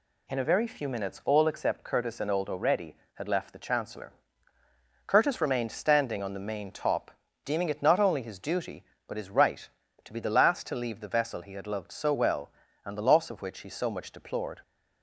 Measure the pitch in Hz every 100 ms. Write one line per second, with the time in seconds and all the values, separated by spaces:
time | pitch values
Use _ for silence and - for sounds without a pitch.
0 | _ _ _ 135 131 190 233 - 143 120
1 | 98 - - 147 156 151 123 - - 123
2 | 120 - 104 98 98 92 120 135 82 -
3 | _ - 98 101 - 98 - 123 107 -
4 | - _ _ _ _ _ _ _ _ _
5 | - 202 254 - 151 131 113 - - 147
6 | 131 104 98 98 101 107 98 - 107 87
7 | - _ _ _ - 156 175 143 143 185
8 | 202 147 117 92 143 180 - 76 _ _
9 | - 107 95 107 135 73 - _ _ _
10 | - 110 107 117 156 175 - 131 120 104
11 | 104 117 113 95 92 98 98 101 - -
12 | 151 135 117 76 73 _ _ _ 101 101
13 | 113 156 - 107 95 - 98 - 120 98
14 | - - - 123 82 - _ _ _ _